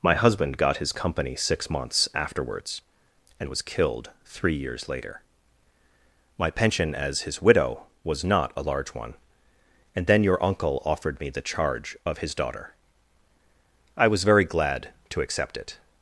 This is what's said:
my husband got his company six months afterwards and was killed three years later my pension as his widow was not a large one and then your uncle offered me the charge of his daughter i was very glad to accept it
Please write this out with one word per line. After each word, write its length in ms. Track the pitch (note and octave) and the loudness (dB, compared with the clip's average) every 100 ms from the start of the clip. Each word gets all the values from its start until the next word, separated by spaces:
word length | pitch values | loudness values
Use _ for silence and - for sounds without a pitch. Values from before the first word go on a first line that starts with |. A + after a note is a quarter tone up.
my 140 | F2 | 4
husband 420 | D#2+ A#2 G2+ D2 C2+ | 4 4 4 -2 2
got 200 | C#2 C#2 | 2 2
his 140 | C#2+ | -4
company 440 | - F2 - C2+ | -2 -2 -2 -4
six 340 | C2 - D#2+ - | -4 -2 -2 -2
months 400 | C#2+ B1 - - | -6 -2 -2 0
afterwards 680 | - D2 - B1+ G1+ - - _ _ _ _ _ _ | -2 -4 -4 -4 -6 -10 -12 _ _ _ _ _ _
and 100 | C#2 | -8
was 120 | C2 | -6
killed 500 | - - D#2 A#1 - _ | -6 0 2 0 -10 _
three 300 | - - F2+ | -20 -2 0
years 340 | D2+ C2+ A#1 - | 0 -4 -8 -8
later 320 | B1+ G#1+ - _ _ _ _ _ _ _ _ _ _ _ - | -8 -8 -16 _ _ _ _ _ _ _ _ _ _ _ -4
my 120 | E2 | -2
pension 460 | - A2+ - D#2+ | 2 0 2 -2
as 280 | C#2+ C#2 C#2+ | -2 -4 -4
his 200 | - - | -8 2
widow 460 | G2+ F#2 B1+ A#1 - _ | 6 6 4 -4 -14 _
was 200 | D#2+ D2 | -6 -4
not 300 | F2+ G2 C2 | 2 2 2
a 80 | - | -4
large 280 | C#2+ C#2 C#2+ | -4 -4 -6
one 260 | - A#1 - _ _ _ _ _ _ _ | -10 -12 -14 _ _ _ _ _ _ _
and 100 | - | -2
then 180 | F#2 G#2+ | 4 6
your 200 | G2+ F2+ | 6 4
uncle 380 | - F#2+ D#2+ C2+ | 2 2 0 0
offered 340 | D#2 D2+ D#2 C#2 | -2 -2 -2 -4
me 100 | C#2+ | -6
the 120 | - | -6
charge 560 | - - D2+ B1 - - | -6 -2 0 -2 -8 -6
of 140 | E2+ D#2+ | -6 -4
his 160 | D#2+ | -6
daughter 380 | - B1+ G1+ - _ _ _ _ _ _ _ _ _ _ _ _ - | -4 -4 -6 -16 _ _ _ _ _ _ _ _ _ _ _ _ 2
i 80 | A2+ | 4
was 160 | G2+ | 4
very 200 | F#2+ G#2 | 6 6
glad 460 | F2+ E2 D2+ C2 - _ _ | 6 0 0 -2 -8 _ _
to 120 | - | -6
accept 360 | C2+ - C#2 - | -4 -4 -4 -6
it 220 | - - _ _ | -12 -18 _ _